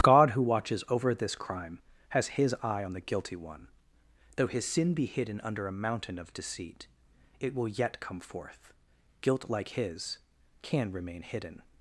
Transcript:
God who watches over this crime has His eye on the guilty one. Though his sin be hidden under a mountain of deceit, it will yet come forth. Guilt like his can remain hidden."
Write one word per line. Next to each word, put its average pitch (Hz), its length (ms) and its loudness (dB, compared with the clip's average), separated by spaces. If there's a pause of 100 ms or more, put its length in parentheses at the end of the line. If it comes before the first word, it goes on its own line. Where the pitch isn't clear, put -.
God 139 300 10
who 123 100 2
watches 113 480 2
over 123 240 2
this 107 220 -2
crime 87 440 -8 (300)
has 127 200 2
His 135 340 2
eye 104 200 0
on 92 120 -4
the 90 80 -6
guilty 95 340 -4
one. 80 320 -12 (680)
Though 131 100 2
his 120 180 -2
sin 170 280 2
be 151 120 2
hidden 107 360 -4
under 107 260 -4
a 95 60 -4
mountain 104 440 -4
of 85 160 -12
deceit, - 540 -10 (540)
it 131 120 -4
will 123 140 -2
yet 113 320 -2
come - 220 -10
forth. - 500 -14 (500)
Guilt 131 280 2
like 107 200 -2
his 87 520 -6 (420)
can 120 300 -2
remain 87 320 -8
hidden." 87 400 -10 (180)